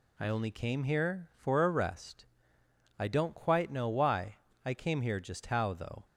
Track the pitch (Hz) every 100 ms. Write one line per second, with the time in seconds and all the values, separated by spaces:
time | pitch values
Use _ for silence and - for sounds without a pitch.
0 | _ _ 104 110 113 - 117 131 135 151
1 | 165 185 170 _ - 135 175 156 87 87
2 | - - - _ _ _ _ _ _ -
3 | 107 131 165 - - 165 175 139 120 113
4 | 147 101 92 - _ _ 131 131 170 151
5 | 120 98 90 90 - 120 110 87 95 -
6 | -